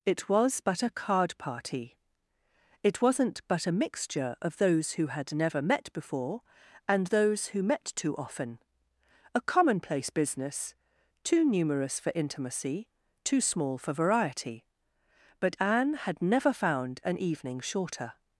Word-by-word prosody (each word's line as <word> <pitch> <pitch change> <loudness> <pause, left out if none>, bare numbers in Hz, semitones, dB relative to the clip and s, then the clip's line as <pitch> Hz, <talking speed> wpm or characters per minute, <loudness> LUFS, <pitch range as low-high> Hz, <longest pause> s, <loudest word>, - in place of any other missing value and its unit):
It 190 - +1
was 230 +6 +4
but 190 -3 0
a 240 -1 0
card 185 -6 +1
party, 125 -2 -7 0.8
it 205 +2 +2
wasn't 255 -1 +3
but 180 -2 0
a 175 - +2
mixture 145 -7 -2
of 170 -2 -4
those 165 -6 +3
who 160 -2 0
had 145 0 -6
never 155 -1 +1
met 150 - +1
before, 150 - -5 0.4
and 200 -2 +3
those 210 +2 +3
who 200 -3 -2
met 290 +10 0
too 155 -5 -1
often; 130 -4 -8 0.7
a - - +2
commonplace 190 - +3
business, 140 -2 -2 0.5
too 335 -1 +5
numerous 155 - +2
for - - -2
intimacy, 145 - -4 0.3
too 270 -2 +3
small 140 - +1
for 155 - -4
variety; 155 - 0 0.7
but 185 -3 +1
Anne 235 +10 +3
had 185 - -5
never 260 - +4
found 130 - -1
an 180 0 -1
evening 150 -9 -4
shorter. 180 +7 -4
170 Hz, 140 wpm, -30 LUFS, 140-210 Hz, 0.8 s, too